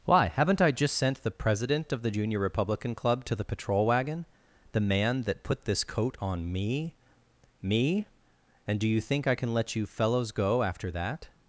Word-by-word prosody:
Why, 180 +1 +6
haven't 185 +8 +3
I 170 -4 +7
just 140 +2 +1
sent 135 0 +1
the 115 - -1
president 125 +9 0
of 130 - -3
the 115 -1 -1
Junior 105 0 -1
Republican 105 +4 -1
Club 120 +3 0
to 115 - -1
the 105 - -4
patrol 100 +1 0
wagon, 135 +9 +1 0.5
the 110 - +1
man 105 +5 +2
that - - -3
put - - -3
this - - +1
coat 125 +4 -2
on 90 -3 -4
me 130 - -2 0.7
me, 130 - +1 0.6
and 105 - +1
do 110 +1 +1
you 110 0 +3
think 140 +5 -1
I 130 - +5
can 120 -2 -2
let 115 0 -1
you 105 -2 -1
fellows 115 +1 0
go 110 +4 +2
after 90 -1 -4
that? 85 -1 -5
115 Hz, 195 wpm, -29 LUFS, 105-130 Hz, 0.7 s, I